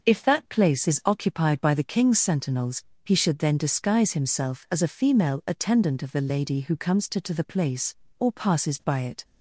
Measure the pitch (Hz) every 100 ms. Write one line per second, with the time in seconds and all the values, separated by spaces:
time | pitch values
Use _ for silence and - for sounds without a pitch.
0 | - 214 - 294 _ - 185 139 - 147
1 | - 208 196 - 160 147 156 147 - 233
2 | 254 220 - 151 139 127 123 123 - -
3 | - 185 - 147 151 147 151 - 202 226
4 | 220 156 135 - 131 131 - 151 165 -
5 | 269 254 156 139 - 175 - 233 180 131
6 | 139 143 139 143 143 139 135 160 180 190
7 | - 202 - 160 160 190 151 127 - -
8 | - _ 247 - 208 160 160 143 - 139
9 | 127 - - _